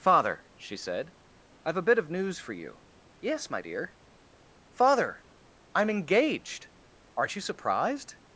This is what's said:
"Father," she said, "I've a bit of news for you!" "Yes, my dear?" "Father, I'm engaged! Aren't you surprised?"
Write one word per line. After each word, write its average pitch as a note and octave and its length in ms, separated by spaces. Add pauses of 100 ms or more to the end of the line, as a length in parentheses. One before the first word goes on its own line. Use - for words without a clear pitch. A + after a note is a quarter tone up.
"Father," C#3 540
she - 220
said, G2 360 (520)
"I've D#3+ 100
a F#3 80
bit A3+ 160
of D#3+ 100
news F#3 300
for - 140
you!" D#2+ 300 (380)
"Yes, D4 280
my G2+ 120
dear?" F2+ 360 (720)
"Father, A#3+ 560 (480)
I'm G#3+ 160
engaged! G3+ 800 (500)
Aren't B2+ 180
you G2 60
surprised?" E3 760 (180)